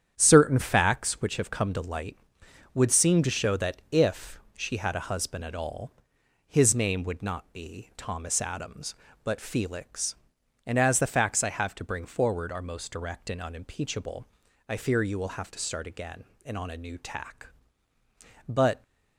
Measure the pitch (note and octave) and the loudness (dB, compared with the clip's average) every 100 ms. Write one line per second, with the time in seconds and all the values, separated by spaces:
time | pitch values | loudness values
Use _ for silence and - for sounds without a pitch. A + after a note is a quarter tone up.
0 | _ - - D3+ D3 B2+ - G#2 F2+ B2 | _ 2 10 10 10 2 4 4 4 2
1 | - - - - G2+ - G2+ F#2+ E2+ D#2+ | -4 -4 -4 -4 -6 -2 -2 -2 -4 -6
2 | F2 - _ _ - - - C3 B2+ - | -8 -12 _ _ -20 -20 -8 2 4 6
3 | E3+ F3 C3+ - A2 G2 F2+ - _ D#3 | 6 6 4 0 0 0 -2 -6 _ 4
4 | B2 - - - - - - A2 G2 F2+ | 4 2 -16 -18 -20 -12 -8 -4 -2 -4
5 | - F#2 - F#2 E2 E2+ D#2+ - A2+ _ | -4 -4 -4 -6 -8 -6 -8 -8 -14 _
6 | _ _ _ _ _ D3+ B2 A#2+ G#2 F#2 | _ _ _ _ _ 6 6 6 2 0
7 | F2+ F2 G2 F2 _ F2+ E2 F2+ - - | -2 -4 -6 -6 _ -14 -12 -14 -16 -14
8 | - E2 E2+ - E2+ F#2 F#2 - - - | -8 -8 -4 -4 -2 -8 -10 -12 -12 -14
9 | - - - G#2+ - B2+ F#2 F2 - - | -20 -8 -6 -4 -2 -2 -2 -6 -12 -6
10 | - - _ _ _ _ - B2 C3 B2+ | -6 -6 _ _ _ _ -2 4 4 4
11 | - B2+ G#2+ - G#2+ - G2+ - F#2+ F2+ | 2 2 2 0 -2 -2 -4 -4 -8 -6
12 | E2+ - A#2+ F2 E2+ F2 F2+ E2+ - E2+ | -6 0 0 0 -4 -6 -8 -10 -10 -8
13 | E2+ E2+ - F2 E2 E2 - - C#3+ G#2+ | -8 -8 -8 -8 -8 -10 -12 -8 -6 -6
14 | - - - _ _ _ - G#2 - A#2+ | -6 -10 -14 _ _ _ -8 -4 2 2
15 | G#2 G2 F#2 - F#2 - - E2 E2 E2+ | 2 -2 -6 -8 -10 -8 -6 -6 -8 -10
16 | E2+ F2 F2+ _ - G2+ F2 E2 E2+ F2 | -12 -12 -20 _ -8 -6 -6 -8 -10 -10
17 | - - - - - _ _ _ _ _ | -10 -10 -10 -16 -20 _ _ _ _ _
18 | _ _ - - - A#2+ B2+ - _ _ | _ _ -20 -18 -4 2 4 2 _ _
19 | _ | _